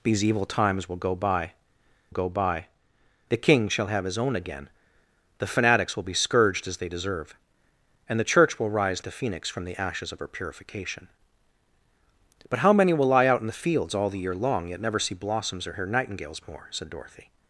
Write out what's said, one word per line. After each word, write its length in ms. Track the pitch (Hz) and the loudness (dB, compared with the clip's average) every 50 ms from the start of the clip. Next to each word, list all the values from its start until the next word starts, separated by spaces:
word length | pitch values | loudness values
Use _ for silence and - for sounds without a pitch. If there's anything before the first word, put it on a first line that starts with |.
| _ | _
These 200 | 113 110 101 101 | 2 2 4 2
evil 240 | 107 110 104 98 | 2 2 0 -2
times 420 | - - - 107 101 95 95 90 - | -2 0 2 2 2 2 -2 -4 -6
will 60 | 90 | -8
go 200 | 87 - 92 92 | -4 -2 -4 -2
by 380 | 90 101 101 92 87 82 - _ _ _ _ _ _ _ _ _ _ _ _ | 0 0 0 0 0 -2 -6 _ _ _ _ _ _ _ _ _ _ _ _
go 200 | - 95 92 92 | -4 -4 -4 -2
by, 380 | 90 101 98 92 85 80 - _ _ _ _ _ _ _ _ _ _ _ _ _ | -2 0 0 0 -2 -4 -8 _ _ _ _ _ _ _ _ _ _ _ _ _
the 80 | 120 | -4
king 320 | 113 - - 156 123 107 98 | 0 4 4 4 4 4 0
shall 160 | - - 107 | -2 -2 -2
have 180 | 98 107 101 92 | -2 -2 -2 -2
his 140 | 92 90 | -2 -4
own 180 | 113 120 139 123 | -2 -2 -2 -2
again, 320 | 92 87 90 76 69 71 - _ _ _ _ _ _ _ _ _ _ _ _ _ | -4 -6 -8 -10 -12 -14 -16 _ _ _ _ _ _ _ _ _ _ _ _ _
the 100 | _ 104 | _ -8
fanatics 480 | - - 131 120 117 120 107 92 - - | -2 0 4 6 6 6 4 2 -2 -6
will 80 | 107 90 | -8 -8
be 80 | 95 | -4
scourged 560 | 90 - - - - 123 110 101 92 - - | -2 -2 -2 2 4 6 6 4 2 -2 -6
as 80 | 92 87 | -8 -8
they 140 | - 90 85 | -6 -6 -6
deserve, 480 | 87 87 87 98 95 82 76 - - _ _ _ _ _ _ _ _ _ _ _ _ _ _ - | -6 -4 -4 -4 -4 -4 -6 -10 -16 _ _ _ _ _ _ _ _ _ _ _ _ _ _ -4
and 100 | 117 113 | -2 -2
the 60 | 107 | 0
church 340 | - - 180 165 - - - | 4 6 6 6 6 4 -2
will 100 | 117 107 | -2 0
rise 320 | 104 107 98 95 92 - | 2 0 0 0 0 -4
the 100 | - 95 | -6 -12
phoenix 380 | - - 135 117 92 80 - - | -8 -6 -4 -4 -4 -4 -8 -8
from 160 | - 98 90 | -8 -6 -8
the 120 | 87 90 | -8 -6
ashes 360 | - 95 92 - - 92 85 | -4 -6 -4 -4 -6 -8 -10
of 60 | 92 - | -10 -10
her 100 | - - | -12 -12
purification.' 800 | - - 92 82 - - - - - 107 90 - - - 92 - _ _ _ _ _ _ _ _ _ _ _ _ _ _ _ _ _ _ _ _ _ _ _ _ _ _ - - | -8 -8 -8 -8 -10 -12 -18 -12 -10 -8 -8 -8 -10 -10 -14 -20 _ _ _ _ _ _ _ _ _ _ _ _ _ _ _ _ _ _ _ _ _ _ _ _ _ _ -6 -6
'But 80 | 123 117 | -4 2
how 140 | 131 196 | 6 6
many 200 | 214 202 190 185 | 6 6 6 4
will 140 | 165 151 139 | 4 4 4
lie 200 | 131 131 127 127 | 6 6 6 6
out 140 | 131 127 113 | 6 4 2
in 60 | 113 | 0
the 160 | 110 - - | -6 -8 -4
fields 320 | - 170 165 131 82 85 - | -2 0 0 0 0 0 -2
all 160 | 98 101 101 | 0 0 0
the 80 | 98 98 | -2 -2
year 160 | 90 92 90 | -4 -4 -4
long, 340 | 92 113 135 131 90 85 87 | -2 0 0 0 0 -2 -6
yet 120 | 90 87 | -8 -4
never 180 | 107 113 107 104 | -4 -2 0 0
see 160 | - - 98 | -2 -2 -4
blossoms 520 | 90 104 101 107 110 104 - 95 90 - | -6 -4 -2 -2 -2 -2 -4 -8 -6 -10
or 80 | 90 85 | -8 -6
hear 120 | 101 92 | -6 -4
nightingales 560 | 95 113 127 131 - 101 - 73 73 78 - _ | -2 -2 -2 -2 -2 -8 -10 -10 -12 -12 -14 _
more!' 220 | - 80 - - - | -14 -16 -16 -16 -12
said 200 | - - 82 78 | -12 -12 -10 -10
Dorothy. 400 | 78 73 - - - - - _ _ _ _ | -12 -14 -14 -14 -20 -20 -20 _ _ _ _